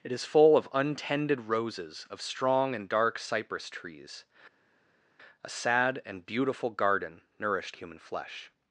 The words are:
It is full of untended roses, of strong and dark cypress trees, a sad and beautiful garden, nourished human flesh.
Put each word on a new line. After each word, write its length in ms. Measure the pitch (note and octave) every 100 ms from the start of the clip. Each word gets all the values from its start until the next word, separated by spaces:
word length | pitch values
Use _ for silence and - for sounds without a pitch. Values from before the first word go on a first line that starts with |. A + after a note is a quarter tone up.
It 80 | -
is 140 | B2
full 320 | - D#3 D#3 D#3
of 100 | -
untended 680 | C3+ C#3+ C#3+ - C#3+ D3 C3+
roses, 640 | A2 A2+ A#2 G2+ D#2+ D2+ -
of 120 | G2+
strong 520 | - - C3 C3 C3+
and 160 | A#2 G2
dark 300 | A2 A2+ -
cypress 500 | - A2 A2 F#2 -
trees, 560 | - F2+ D2+ C#2 - - _ - _ _ _ _ _ _ _ - _
a 60 | -
sad 520 | - B2 A#2+ B2+ C3
and 200 | - F#2+
beautiful 460 | F2 A2+ C3+ B2 B2
garden, 500 | G#2 G2+ G2 E2+ E2 _ _
nourished 380 | G#2+ F#2+ -
human 260 | - F2 D#2+
flesh. 520 | - F2 C#2 - - _ _